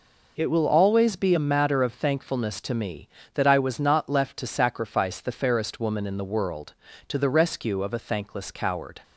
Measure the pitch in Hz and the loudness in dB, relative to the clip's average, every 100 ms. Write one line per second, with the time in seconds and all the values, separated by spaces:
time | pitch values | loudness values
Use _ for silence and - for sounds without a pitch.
0 | _ _ _ - 156 165 151 156 196 226 | _ _ _ -4 0 2 4 4 6 4
1 | 233 190 190 175 147 143 147 139 127 - | 2 2 2 2 2 2 2 2 0 0
2 | 147 139 - 131 110 101 - 117 101 76 | -2 -2 -4 -2 -2 -6 -4 -4 -4 -8
3 | - - - - 139 139 131 120 143 156 | -16 -20 -10 0 4 4 2 -2 0 0
4 | - 143 135 - 117 - 123 - 110 113 | 0 -2 -2 -6 -8 0 0 0 -4 -2
5 | 95 - - - 131 120 104 - 113 107 | -2 -4 -10 -4 0 0 -2 -4 -4 -2
6 | 101 98 95 107 95 76 76 _ - - | -4 -6 -4 -2 -2 -6 -12 _ -20 -20
7 | _ 139 135 147 170 - 113 98 98 110 | _ -2 0 2 0 0 -4 -2 -2 -6
8 | - 104 101 101 - - 101 90 73 - | -4 -6 -4 -10 -12 -4 -4 -4 -8 -16
9 | - | -20